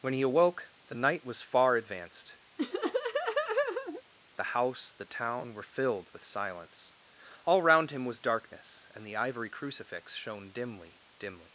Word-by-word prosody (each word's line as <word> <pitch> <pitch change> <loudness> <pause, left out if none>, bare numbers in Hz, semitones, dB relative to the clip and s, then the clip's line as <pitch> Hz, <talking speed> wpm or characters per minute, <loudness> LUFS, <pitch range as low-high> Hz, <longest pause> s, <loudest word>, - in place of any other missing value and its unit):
When 130 -2 -1
he 130 +1 +1
awoke, 170 +7 +4 0.2
the - - -10
night 140 +7 +3
was 120 -3 -8
far 125 0 +6
advanced; 100 -7 -6 2.0
the - - -2
house, 125 +1 0
the - - -12
town 120 +2 -4
were 105 -1 -11
filled 135 +4 -2
with - - -18
silence; 95 -9 -7 0.5
all 180 +2 +6
round 160 -1 +8
him 135 -3 -5
was 120 -1 -5
darkness, 115 -1 -3
and - - -15
the 105 0 -10
ivory 115 -1 -2
crucifix 140 +4 -9
shone 100 -2 -9
dimly, 100 -8 -9 0.2
dimly. - - -10
120 Hz, 145 wpm, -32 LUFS, 105-135 Hz, 2.0 s, round